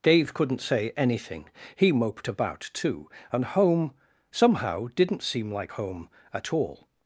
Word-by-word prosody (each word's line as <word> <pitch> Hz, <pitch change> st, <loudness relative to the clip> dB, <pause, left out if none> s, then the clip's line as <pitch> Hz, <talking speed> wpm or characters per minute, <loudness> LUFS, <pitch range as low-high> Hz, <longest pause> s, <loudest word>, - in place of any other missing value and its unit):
Dave 160 Hz, -2 st, +6 dB
could 150 Hz, -5 st, 0 dB
n't 125 Hz, -, -4 dB
say 110 Hz, +2 st, 0 dB
anything 115 Hz, -, -1 dB, 0.3 s
he 190 Hz, -1 st, +6 dB
moped 110 Hz, -6 st, -1 dB
about, -, -, -4 dB
too, 75 Hz, +1 st, -3 dB, 0.2 s
and 120 Hz, +1 st, +1 dB
home 170 Hz, -4 st, +3 dB, 0.4 s
somehow 235 Hz, -, +3 dB
did 180 Hz, 0 st, +4 dB
n't -, -, -7 dB
seem 110 Hz, -6 st, -2 dB
like 100 Hz, -2 st, -6 dB
home 90 Hz, -5 st, -8 dB, 0.2 s
at -, -, -5 dB
all. -, -, -2 dB
125 Hz, 160 wpm, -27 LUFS, 105-165 Hz, 0.4 s, Dave